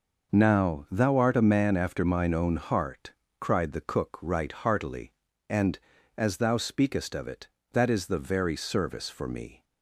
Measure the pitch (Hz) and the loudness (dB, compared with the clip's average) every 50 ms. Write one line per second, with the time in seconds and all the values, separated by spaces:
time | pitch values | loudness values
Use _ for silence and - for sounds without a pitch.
0 | _ _ _ _ _ _ - 101 107 110 107 98 95 90 80 71 73 _ 95 95 | _ _ _ _ _ _ 4 6 6 6 6 4 2 0 -2 -4 -8 _ 0 2
1 | 123 139 139 131 123 127 123 127 110 107 104 104 104 104 98 87 90 90 - - | 2 4 4 4 2 4 4 4 6 6 6 4 4 2 2 0 0 -2 -2 0
2 | 87 87 90 87 87 85 85 82 87 87 82 78 - - - 98 78 67 64 _ | 0 2 2 2 2 0 0 0 0 0 -2 -2 -2 -2 -2 -2 -2 -4 -10 _
3 | _ - _ _ _ _ _ _ - - 113 92 85 78 71 82 - - - 117 | _ -20 _ _ _ _ _ _ -4 -2 0 0 0 -2 -4 -8 -8 -2 -2 -2
4 | 82 _ - - - 82 87 82 78 69 - - - 117 107 98 - 69 64 62 | -2 _ -10 -12 -4 -2 -2 -2 -2 -4 -8 -4 -2 -2 -2 -2 -4 -6 -10 -10
5 | 57 - _ _ _ _ _ _ _ _ 104 107 101 95 87 - _ _ _ _ | -12 -14 _ _ _ _ _ _ _ _ -2 0 0 0 0 -4 _ _ _ _
6 | _ _ _ - 113 107 90 - 120 113 117 113 - - - - 135 135 - 87 | _ _ _ -2 -2 -2 0 0 0 0 0 -2 -4 -6 0 0 0 0 0 -6
7 | - - - 76 64 62 64 _ - _ _ _ _ _ - 120 123 120 117 101 | -6 -6 -10 -8 -8 -10 -12 _ -16 _ _ _ _ _ 0 0 2 2 2 -2
8 | 90 - 98 78 69 73 95 95 92 85 76 - - - - 107 85 67 62 55 | 0 -2 -4 -4 -2 -2 -2 0 0 -2 -2 -4 -6 -2 -2 -2 -2 -2 -6 -10
9 | - - - - 71 64 62 58 57 55 - _ _ _ _ _ | -12 -12 -10 -8 -8 -8 -6 -8 -10 -14 -18 _ _ _ _ _